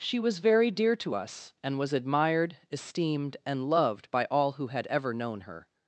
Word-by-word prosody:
She 245 - 0
was 230 -5 0
very 225 +4 +6
dear 225 +4 +3
to - - -4
us, - - -8
and 135 +1 -3
was 140 0 -2
admired, 155 +5 +2 0.2
esteemed 145 -1 -3
and 135 0 -3
loved 155 -11 +2
by 125 -1 +1
all 140 0 +2
who 135 -1 -6
had 120 -2 -5
ever 135 -5 -1
known 115 -3 -6
her. 85 -2 -15
145 Hz, 195 wpm, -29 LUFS, 130-170 Hz, 0.2 s, very